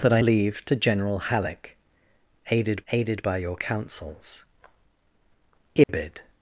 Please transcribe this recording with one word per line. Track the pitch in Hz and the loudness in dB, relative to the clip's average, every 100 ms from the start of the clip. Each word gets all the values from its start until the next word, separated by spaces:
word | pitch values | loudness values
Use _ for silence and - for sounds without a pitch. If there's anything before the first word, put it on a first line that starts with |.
That | 127 | 6
I | 113 | 6
leave | 117 110 104 - - | 6 4 2 -2 -2
to | 131 | 0
General | 120 101 101 98 | 2 2 0 -4
Halleck, | - 117 80 85 - _ _ _ _ _ _ _ - | -2 -2 -2 -8 -20 _ _ _ _ _ _ _ -2
aided | 117 107 101 - | 0 0 -4 -2
aided | 117 113 104 | -2 -2 -2
by | 101 92 | -2 -4
your | 87 87 | -4 -6
counsels." | - 107 113 - 82 80 - - _ _ - _ _ _ _ _ _ _ _ _ _ | -4 -4 -6 -12 -12 -14 -16 -16 _ _ -20 _ _ _ _ _ _ _ _ _ _
ibid. | - 143 82 78 - - _ | 2 4 2 -6 -14 -20 _